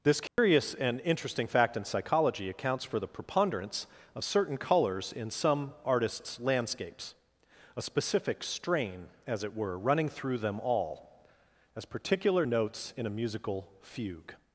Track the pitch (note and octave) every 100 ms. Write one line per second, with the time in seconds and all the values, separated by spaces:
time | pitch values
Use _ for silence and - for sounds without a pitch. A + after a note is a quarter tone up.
0 | D3 C#3+ - - A3 D3+ - - C3 B2
1 | D#3+ E3 - - A#2 B2 A#2 G#2+ G2 G#2
2 | - D#3 D3 G#2+ F#2+ F#2 C3+ B2+ - A2
3 | F#2+ - - F#3+ G3+ G#2 G#2 - - -
4 | - - - G3+ E3+ C3+ - F3+ A2 F#2
5 | - - A2 - D#3+ C#3+ C#3 - B2+ B2
6 | A2 - - - B2 C3 A2+ - F2+ -
7 | - - _ _ _ - - - - -
8 | - G3 - A2 - - - E3+ G#2+ F#2
9 | F#2+ - - A2 G#2 G#2+ G2+ F2+ A2+ D3+
10 | D#3 - C3+ B2 G#2+ G2+ B2 A#2 D#2+ -
11 | - - _ _ _ _ _ - - B2
12 | - F#3 G3+ F#3 C#3 A#2 G#2+ - - -
13 | A2+ G#2 A#2 G#2 - G2 F#2 - - -
14 | G#2 E2 - - _